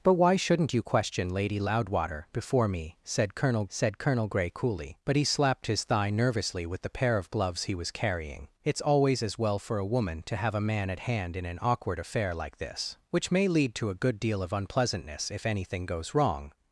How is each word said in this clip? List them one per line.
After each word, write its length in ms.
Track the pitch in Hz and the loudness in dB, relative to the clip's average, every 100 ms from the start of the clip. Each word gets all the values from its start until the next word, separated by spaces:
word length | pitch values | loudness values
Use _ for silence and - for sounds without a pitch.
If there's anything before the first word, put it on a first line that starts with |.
"But 120 | 190 | 6
why 200 | 185 180 | 6 6
shouldn't 380 | 190 - 170 151 | 4 4 2 4
you 80 | 120 | 0
question 480 | - 117 - - 92 | 4 2 2 -2 -2
Lady 300 | 92 101 104 | 0 0 0
Loudwater 640 | 101 110 98 95 80 76 - | 0 0 2 0 0 -4 -6
before 340 | 120 - 131 110 | -8 0 4 4
me?" 300 | 90 80 - | 0 -6 -12
said 320 | - - 104 | -6 -2 0
Colonel 300 | - 139 113 101 | 2 2 2 0
said 320 | - 110 101 | 0 0 2
Colonel 300 | 151 123 107 | 0 2 2
Grey 220 | 101 87 | 0 -2
coolly; 480 | - 131 92 73 - | 0 -2 -2 -8 -8
but 140 | - 143 | 0 2
he 80 | |
slapped 420 | 139 - 139 127 - | 2 2 2 2 -2
his 160 | 107 | -2
thigh 260 | - 110 101 | 2 2 2
nervously 560 | 104 123 110 - 92 | 2 2 2 -2 -4
with 180 | 85 92 | -4 -6
the 120 | - | -6
pair 220 | - 127 110 | -2 2 2
of 140 | 87 | 0
gloves 340 | 110 92 87 | 0 0 -2
he 100 | - | -4
was 160 | 92 85 | -4 -6
carrying. 560 | - 110 87 76 65 69 _ | -4 -2 -2 -6 -10 -14 _
"It's 180 | 156 - | -4 -2
always 420 | 151 143 139 127 | 2 4 4 2
as 140 | 110 - | -2 0
well 220 | 110 101 | 0 0
for 180 | - 110 | -2 -2
a 140 | 98 | 0
woman 320 | 123 95 80 - | 0 -2 -4 -6
to 100 | 98 | -4
have 180 | 113 | -2
a 60 | 104 | 0
man 280 | 107 107 95 | 0 0 -2
at 120 | 92 | -4
hand 340 | - 117 87 | -2 -2 -2
in 100 | 90 | -6
an 140 | 87 87 | -6 -4
awkward 380 | 117 120 - 82 | -2 0 -2 -4
affair 340 | 82 - 98 | -4 -2 -2
like 260 | 82 76 - | -2 -8 -8
this, 380 | - - - - _ | -10 -8 -10 -10 _
which 180 | 175 - | -4 0
may 200 | 180 196 | 2 2
lead 260 | 165 135 | 2 0
to 140 | - 110 | -2 -4
a 120 | 92 | 0
good 200 | 127 107 | -2 0
deal 200 | 113 104 | -2 0
of 120 | 90 | -2
unpleasantness 800 | 101 98 - 123 98 76 76 - | -4 -2 0 0 -2 -8 -10 -8
if 120 | 101 | -6
anything 400 | 117 104 90 90 | -2 -2 -4 -6
goes 300 | 90 85 82 | -4 -4 0
wrong. 380 | 147 131 73 71 _ _ | 2 2 0 -8 _ _